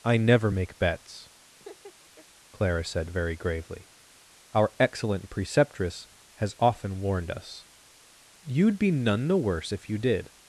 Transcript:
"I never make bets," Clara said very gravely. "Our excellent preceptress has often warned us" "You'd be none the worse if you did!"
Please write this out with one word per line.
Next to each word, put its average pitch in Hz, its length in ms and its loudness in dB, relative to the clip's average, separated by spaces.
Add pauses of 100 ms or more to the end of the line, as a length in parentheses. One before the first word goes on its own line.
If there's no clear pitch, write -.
"I 120 140 4
never 110 320 6
make 95 320 -2
bets," - 500 -4 (1200)
Clara 87 300 -2
said 82 280 -6
very 85 260 -4
gravely. 82 540 -8 (640)
"Our 107 260 4
excellent 104 480 0
preceptress - 800 -2 (280)
has 104 220 -4
often 101 440 0
warned 92 280 -2
us" - 360 -12 (800)
"You'd 185 320 2
be 202 140 2
none 120 360 2
the 190 80 2
worse 101 380 -2
if - 160 -8
you 107 100 -4
did!" 110 320 0 (180)